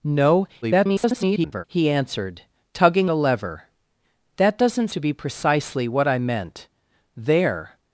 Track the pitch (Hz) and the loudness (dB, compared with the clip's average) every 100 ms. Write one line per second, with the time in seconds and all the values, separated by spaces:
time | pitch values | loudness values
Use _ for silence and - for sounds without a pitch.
0 | 151 147 143 175 196 - 117 180 196 196 | -2 2 4 4 0 -6 0 2 2 0
1 | 233 - 190 196 156 101 85 175 156 143 | 0 0 0 0 -2 -4 -4 0 2 0
2 | 135 - 95 87 _ _ _ - 175 180 | -2 -6 -8 -10 _ _ _ 2 4 4
3 | 185 160 143 120 90 78 _ _ _ _ | 0 0 0 0 -4 -10 _ _ _ _
4 | _ _ _ - 196 214 247 247 226 180 | _ _ _ 0 0 2 0 0 -4 -2
5 | 147 143 139 - 156 147 - 135 120 127 | -4 -4 -8 -2 0 0 -2 -4 -2 0
6 | 139 127 123 117 87 - - _ _ _ | 0 0 -2 -4 -6 -14 -20 _ _ _
7 | _ - 113 160 180 87 78 _ _ | _ -10 0 2 2 -2 -10 _ _